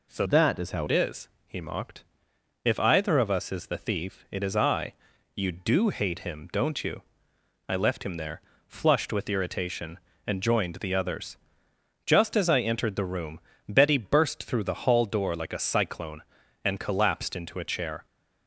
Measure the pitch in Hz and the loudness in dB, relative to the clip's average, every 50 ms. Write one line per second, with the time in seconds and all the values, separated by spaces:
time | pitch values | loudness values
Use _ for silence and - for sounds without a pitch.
0 | _ _ - - 101 92 120 156 165 139 92 90 87 - - 85 76 - 131 180 | _ _ -2 -2 0 4 4 4 4 4 2 0 -4 -4 -2 -4 -2 0 0 0
1 | 156 55 - - - _ _ _ _ _ - 92 82 78 85 90 113 - - - | 0 -2 -4 -12 -16 _ _ _ _ _ -10 -8 -8 -6 -6 -6 -6 -8 -14 -20
2 | _ _ _ _ _ _ _ _ _ _ _ _ _ 117 110 - 104 113 139 180 | _ _ _ _ _ _ _ _ _ _ _ _ _ 0 0 4 4 4 4 4
3 | 196 220 165 135 117 98 98 90 - - 95 90 - _ 87 85 - - 104 82 | 2 2 2 2 4 2 0 0 0 -4 -6 -6 -4 _ -8 -4 -2 -2 -2 -2
4 | 82 95 - - - _ - 98 98 98 98 107 117 147 120 82 80 90 - _ | -2 -6 -8 -12 -16 _ -6 -4 -4 0 0 0 2 2 0 -2 -4 -6 -10 _
5 | _ _ _ _ _ _ _ - 98 92 87 90 - - 120 175 226 214 - - | _ _ _ _ _ _ _ -4 -2 -2 -4 -2 0 2 2 4 4 2 0 0
6 | 107 95 85 - - 87 78 76 76 78 - 101 120 156 147 - - 87 76 - | -2 -2 -2 -4 -6 -8 -8 -8 -10 -4 -2 -2 0 0 -2 -4 -6 -6 -6 -8
7 | _ _ _ _ _ _ _ _ _ _ _ _ _ - 95 95 98 117 - - | _ _ _ _ _ _ _ _ _ _ _ _ _ -4 -2 2 2 0 0 0
8 | - 104 87 80 80 78 78 - _ _ _ _ _ _ - - - 156 143 123 | -6 -6 -6 -4 -6 -6 -8 -10 _ _ _ _ _ _ -14 0 4 4 4 4
9 | - - 110 101 - - 101 98 92 87 - 101 90 90 - - 87 80 85 - | 2 -2 -4 -4 -2 -2 -2 -2 -2 -2 -2 -4 -4 -4 -4 -8 -8 -10 -10 -14
10 | _ _ _ _ _ - 101 95 98 117 117 113 92 87 82 92 - 92 92 95 | _ _ _ _ _ -4 -4 -2 2 2 2 2 0 -2 -4 -6 -4 0 0 0
11 | 92 92 82 - - - - _ _ _ _ _ _ _ _ _ _ _ _ _ | 0 0 -4 -6 -8 -12 -14 _ _ _ _ _ _ _ _ _ _ _ _ _
12 | _ - 151 180 226 - - 220 180 165 151 127 101 113 117 - - 110 98 107 | _ 4 4 4 4 4 0 0 4 4 2 4 4 0 0 0 0 -2 0 -2
13 | 98 90 92 90 82 76 78 - _ _ _ _ _ - 104 131 143 147 151 131 | -2 -2 -2 -4 -4 -6 -8 -12 _ _ _ _ _ 2 6 6 6 6 4 0
14 | 104 - - 151 160 - - _ - - - 113 101 95 85 - - 131 120 120 | 2 4 4 4 4 2 -2 _ -6 -2 -2 0 0 -2 -4 0 2 4 4 4
15 | 117 101 110 104 98 92 85 82 82 - - 85 - - - 107 101 - - - | 4 2 0 0 0 0 0 -2 -4 -6 -4 -6 -4 0 2 0 0 0 -4 -8
16 | 85 78 76 78 - _ _ _ _ _ _ _ _ 101 95 - - - 98 95 | -8 -8 -8 -12 -16 _ _ _ _ _ _ _ _ -2 -2 -2 -2 -2 2 2
17 | 107 98 90 - - - - 92 87 - - 90 85 - - - 87 80 78 78 | 2 2 2 0 -6 -8 -6 -8 -8 -6 -8 -8 -6 -6 -4 -4 -4 -4 -6 -8
18 | - _ _ _ _ _ _ _ _ | -12 _ _ _ _ _ _ _ _